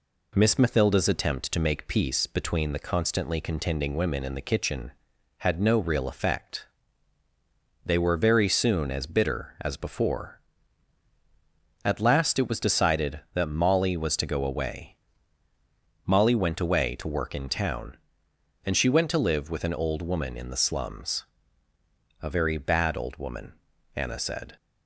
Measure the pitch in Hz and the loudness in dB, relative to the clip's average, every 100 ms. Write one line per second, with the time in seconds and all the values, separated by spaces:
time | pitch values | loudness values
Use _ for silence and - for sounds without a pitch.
0 | _ _ _ 98 107 - 123 117 104 95 | _ _ _ 4 4 6 4 6 6 4
1 | 98 87 80 67 - 85 78 76 - 113 | 2 0 0 -2 -2 0 0 0 -2 0
2 | 71 - - 87 - 82 76 73 - 90 | 0 -2 -4 -4 -2 -2 0 -4 -2 -2
3 | 82 - 71 82 - 78 - 78 71 71 | -2 -4 -2 -4 -2 -4 -2 -2 -2 0
4 | 87 71 67 67 - 110 - 69 58 - | -2 -2 -4 -6 -2 -2 -2 -6 -8 -16
5 | _ _ _ _ 92 82 104 113 82 73 | _ _ _ _ -2 2 2 2 2 0
6 | 65 - 95 - _ - - _ _ _ | -2 -2 -2 -2 _ -16 -16 _ _ _
7 | _ _ _ _ _ _ _ _ - 87 | _ _ _ _ _ _ _ _ 0 2
8 | 87 82 110 117 101 - 120 92 69 67 | 2 2 4 4 4 2 2 2 0 -4
9 | 69 85 87 57 - - 73 69 - - | -2 0 0 -2 -8 -8 -6 -6 -8 -2
10 | 110 65 - - _ _ _ _ _ _ | -2 -2 -8 -18 _ _ _ _ _ _
11 | _ _ _ _ _ _ _ _ 104 101 | _ _ _ _ _ _ _ _ -2 2
12 | 110 147 156 - 131 113 104 - 87 78 | 4 4 2 0 0 0 0 2 2 4
13 | 73 76 _ 90 78 76 90 95 95 87 | 0 -4 _ -2 -2 2 4 4 2 0
14 | 78 - 76 73 67 67 64 - - _ | -2 -2 -2 -2 -2 -2 -4 -6 -16 _
15 | _ _ _ _ _ _ _ _ _ _ | _ _ _ _ _ _ _ _ _ _
16 | - 95 110 120 87 82 85 85 64 62 | 2 4 6 4 2 0 0 2 0 -4
17 | 80 73 64 71 67 - 98 60 55 - | -6 -4 -4 -6 -6 -4 -2 -4 -8 -16
18 | _ _ _ _ _ _ - 92 127 143 | _ _ _ _ _ _ -4 0 4 2
19 | 165 165 101 76 73 80 87 69 80 78 | 2 0 2 0 -2 -4 -2 -2 -2 -2
20 | 82 90 67 60 62 64 - 73 55 52 | -2 -2 -4 -6 -8 -4 -2 -2 -6 -8
21 | - - - _ _ _ _ _ _ _ | -8 -8 -10 _ _ _ _ _ _ _
22 | _ _ 78 85 80 78 71 82 82 69 | _ _ -4 0 0 0 0 2 2 -2
23 | 60 - 69 57 50 - _ _ _ - | -6 -6 -8 -8 -12 -20 _ _ _ -6
24 | 64 57 - - 62 - _ _ | -6 -6 -6 -8 -10 -18 _ _